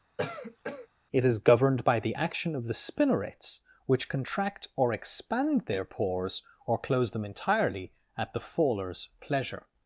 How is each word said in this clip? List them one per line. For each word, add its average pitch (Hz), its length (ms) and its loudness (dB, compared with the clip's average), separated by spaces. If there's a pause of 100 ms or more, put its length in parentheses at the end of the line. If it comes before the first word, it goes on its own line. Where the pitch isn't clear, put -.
(1120)
It 127 140 4
is 117 140 4
governed 123 440 6
by 120 160 4
the 113 140 -2
action 160 400 -4
of 120 140 -4
the 110 60 -2
spinnerets, - 880 -2 (260)
which 127 200 2
contract - 680 -4
or 123 180 2
expand 254 680 -2
their 95 220 -2
pores, 92 600 -2 (240)
or 113 100 0
close 127 340 0
them 107 140 -4
entirely, 101 680 -2 (240)
at - 200 -6
the 110 80 -2
faller's 98 680 -2 (120)
pleasure. - 460 -6 (180)